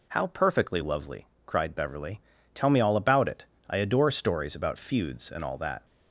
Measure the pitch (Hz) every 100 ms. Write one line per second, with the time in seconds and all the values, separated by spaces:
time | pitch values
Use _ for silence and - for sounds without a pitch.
0 | _ 110 180 - 190 175 - 90 76 73
1 | 73 50 - _ - 90 80 78 73 71
2 | 76 110 _ _ _ - 139 139 107 107
3 | 104 135 113 - - _ - 95 101 123
4 | 147 - 110 82 73 76 82 - - 131
5 | 80 62 - 82 71 65 78 64 _ _
6 | _